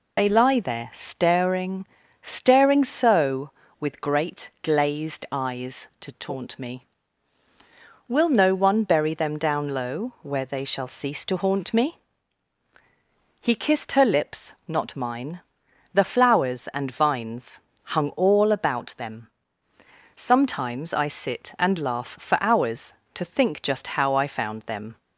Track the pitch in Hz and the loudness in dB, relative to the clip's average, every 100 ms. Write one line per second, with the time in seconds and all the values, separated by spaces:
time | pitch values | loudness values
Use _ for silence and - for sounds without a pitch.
0 | _ - 208 214 254 262 175 117 117 - | _ 0 2 4 4 2 -2 -6 -8 -12
1 | - - 170 175 185 185 185 190 190 _ | -12 0 2 4 2 -2 -4 -8 -10 _
2 | _ _ - - - 262 277 285 262 - | _ _ -8 0 6 6 6 4 2 2
3 | 240 190 139 135 147 _ _ _ 151 - | 4 4 2 -2 -8 _ _ _ -6 -4
4 | 143 147 170 - - _ - 151 147 147 | 0 0 0 -8 -14 _ 0 2 2 -2
5 | 156 - - 139 131 123 127 - - _ | -6 -8 -6 -4 -4 -6 -8 -8 -12 _
6 | - - - 135 127 - 123 123 _ _ | -18 -12 -10 -8 -10 -10 -10 -12 _ _
7 | _ _ _ _ _ _ - _ - _ | _ _ _ _ _ _ -20 _ -20 _
8 | _ 254 330 240 190 190 190 214 208 160 | _ 0 4 4 4 4 2 2 2 2
9 | 156 160 151 151 156 147 147 135 123 147 | 2 -2 -4 0 0 0 -2 -4 -4 -6
10 | 240 _ 147 139 131 135 135 - 131 - | -8 _ -6 -4 -4 -6 -4 -6 -6 -6
11 | 139 147 - 185 190 196 185 226 277 - | -6 -6 -4 -2 0 0 0 0 0 -4
12 | _ _ _ _ _ _ _ _ _ _ | _ _ _ _ _ _ _ _ _ _
13 | _ _ _ _ - 226 - 302 - 277 | _ _ _ _ -2 0 2 0 2 4
14 | 254 147 - - - - - 160 - 143 | 4 4 0 -8 -10 -12 -4 -4 -4 -6
15 | 120 117 131 175 _ _ _ _ _ 185 | -6 -6 -10 -12 _ _ _ _ _ 0
16 | 196 247 247 214 131 127 - 143 139 - | 2 4 4 4 2 -4 -6 -6 -8 0
17 | 151 131 113 117 - - _ _ - 165 | 0 0 -6 -10 -12 -18 _ _ -4 -2
18 | 143 - 185 202 214 208 151 123 - - | -2 2 4 4 4 2 0 -2 -8 -12
19 | 117 110 113 _ _ _ _ _ _ - | -12 -12 -20 _ _ _ _ _ _ -20
20 | _ - - 254 277 - 123 123 160 - | _ -10 2 4 2 -2 -6 -6 -4 -2
21 | 147 - - 123 - - 180 180 139 120 | -2 -2 -4 -6 -10 -2 0 0 -2 -4
22 | 123 - - - 214 226 123 120 - _ | -8 -16 -2 0 2 2 2 -2 -6 _
23 | _ - - - 247 - - 131 - - | _ -10 -6 0 0 0 -4 -4 -4 -2
24 | 139 135 143 - 110 110 - 107 107 110 | 2 2 0 -4 -6 -6 -8 -8 -10 -16
25 | _ | _